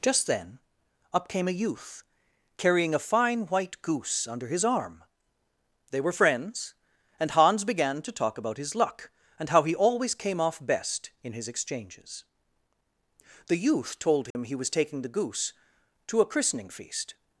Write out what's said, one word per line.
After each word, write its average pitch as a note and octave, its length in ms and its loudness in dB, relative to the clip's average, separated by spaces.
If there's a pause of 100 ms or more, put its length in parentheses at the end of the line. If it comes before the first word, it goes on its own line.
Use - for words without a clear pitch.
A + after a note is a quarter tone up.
Just - 240 2
then, G2+ 340 -4 (540)
up F3+ 140 0
came F#3 200 -2
a F#3 100 -2
youth, F#3+ 460 -6 (540)
carrying F3 380 4
a C#3+ 40 2
fine A#3+ 440 0
white F#3 400 -2
goose - 440 -2
under A#2+ 200 -8
his F3 180 0
arm. G#2+ 380 0 (880)
They C#3 100 0
were E3 100 0
friends, E3+ 640 2 (460)
and D#3 120 0
Hans F#3 320 8
began D#3 380 0
to A#3 100 -10
talk A2+ 260 -2
about A2 200 -6
his C#3 160 -8
luck - 380 -2 (280)
and D#3+ 100 -6
how D#3+ 140 8
he E3 120 0
always A#3+ 400 2
came F#3 260 -4
off D#3+ 220 -2
best - 480 -4 (120)
in A#2+ 100 -8
his A2 140 -8
exchanges. - 760 -10 (1200)
The F3 100 2
youth G3 420 0
told D3+ 280 2
him B2 160 -8
he A#2+ 120 -6
was C3 140 -4
taking D3 320 -2
the C3 80 -8
goose C3 440 -4 (540)
to A3 140 2
a G3+ 40 6
christening - 440 -2
feast. - 460 -12 (240)